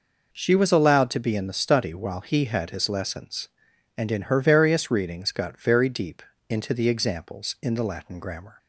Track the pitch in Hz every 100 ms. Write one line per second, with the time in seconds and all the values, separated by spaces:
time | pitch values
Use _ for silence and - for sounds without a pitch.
0 | _ _ _ - - 185 196 170 151 143
1 | 123 127 120 107 95 - - 139 92 85
2 | 101 92 - 151 127 104 85 95 - 98
3 | 95 - - - - _ _ _ _ -
4 | 110 104 95 131 139 151 156 160 - 110
5 | 90 87 95 - 87 - - 120 131 127
6 | 87 - - _ _ 110 - 120 117 117
7 | 120 87 - 110 - - 135 113 110 80
8 | - 90 92 85 101 -